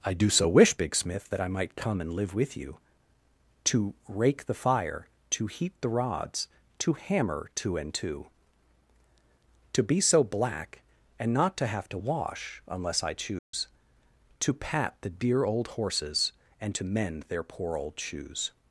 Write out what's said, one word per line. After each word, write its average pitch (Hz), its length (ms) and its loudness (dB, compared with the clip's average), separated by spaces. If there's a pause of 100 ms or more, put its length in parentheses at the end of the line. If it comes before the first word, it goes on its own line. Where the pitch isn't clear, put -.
I 95 120 0
do 101 160 4
so 85 180 6
wish, 156 240 10
Big 78 220 -2
Smith, 92 340 -4
that 95 120 -2
I 90 60 -2
might 95 280 -4
come 104 260 -2
and 82 120 -6
live 95 200 -2
with 117 240 -2
you; 69 220 -10 (840)
To 101 280 2 (140)
rake 117 400 0
the 123 80 -2
fire, 98 520 0 (220)
to - 160 0
heat 170 360 -6
the 117 120 0
rods, 120 540 -2 (320)
to 165 140 2
hammer 110 640 0
two 90 200 -2
and 76 160 -4
two. 73 360 -6 (1400)
To 127 100 4
be 147 160 2
so 170 240 6
black, 101 600 -4 (360)
and 117 140 0
not 160 240 2
to 131 100 0
have 101 220 -4
to 98 100 -8
wash 120 680 -6
unless 90 360 -2
I 80 120 -4
choose; - 540 -8 (720)
To - 120 2
pat - 480 -4
the 104 80 -6
dear 120 360 2
old 110 240 0
horses, 85 640 -4 (280)
and 104 140 -4
to 95 100 -4
mend 92 440 -2
their 85 140 -4
poor 82 320 -6
old 76 240 -6
shoes. 69 520 -8 (200)